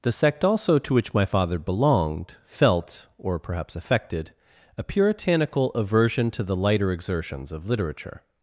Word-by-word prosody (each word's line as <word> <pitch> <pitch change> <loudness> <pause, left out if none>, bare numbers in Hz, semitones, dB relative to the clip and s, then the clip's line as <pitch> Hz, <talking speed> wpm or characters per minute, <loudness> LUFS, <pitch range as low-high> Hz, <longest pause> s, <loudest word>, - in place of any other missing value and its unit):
The 120 - +1
sect 150 +6 +1
also 190 -5 +4
to 135 - -4
which 120 -2 +1
my 100 -2 +3
father 90 -3 0
belonged, 90 - 0
felt, 85 -1 +1
or 90 -2 -4
perhaps 85 -2 -8
affected, 80 -2 -2 0.5
a - - -6
puritanical 170 -9 +1
aversion 115 +1 +2
to 115 +2 -5
the 95 -1 -3
lighter 100 0 +1
exertions 80 -6 -6
of 80 +6 -10
literature. 100 -11 -4
105 Hz, 150 wpm, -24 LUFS, 90-135 Hz, 0.5 s, also